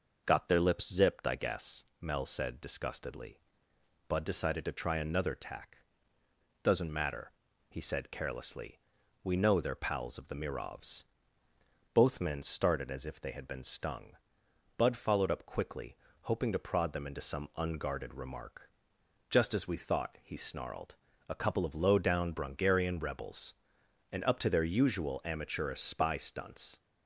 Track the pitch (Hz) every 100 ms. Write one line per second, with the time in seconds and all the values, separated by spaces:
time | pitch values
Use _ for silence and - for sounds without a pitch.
0 | _ _ - 78 - 87 90 87 - 92
1 | 92 - - 65 60 55 - - - _
2 | 80 73 65 - 64 64 69 - 65 -
3 | 62 60 55 - _ _ _ _ _ _
4 | _ 80 82 92 85 78 80 - 87 80
5 | 78 87 87 - - - - - _ _
6 | _ _ _ _ _ _ - 92 82 76
7 | 73 57 - _ _ _ _ 82 - 71
8 | 69 - 71 62 - 64 58 - _ _
9 | _ _ 95 90 107 95 71 67 - 71
10 | 62 - - 71 73 65 50 50 - -
11 | - _ _ _ _ _ _ _ _ -
12 | 131 - 87 71 - - 92 78 64 69
13 | 78 - 67 67 65 65 64 - 80 60
14 | 52 - _ _ _ _ _ - 123 120
15 | - 104 92 80 - - 95 - 57 -
16 | _ _ - 113 123 92 - 90 85 78
17 | 71 71 - 73 73 - 82 80 76 69
18 | 67 67 65 62 58 - - _ _ _
19 | _ _ _ 123 120 104 - 85 - 80
20 | 65 - - 73 - 73 62 50 - -
21 | _ _ - 92 101 98 87 76 92 101
22 | 92 87 87 80 71 71 95 92 90 90
23 | 76 69 50 - - - _ _ _ _
24 | _ 95 - 123 107 85 82 101 135 98
25 | 71 67 85 78 73 - 73 67 - -
26 | 80 78 - - 92 - - - _ _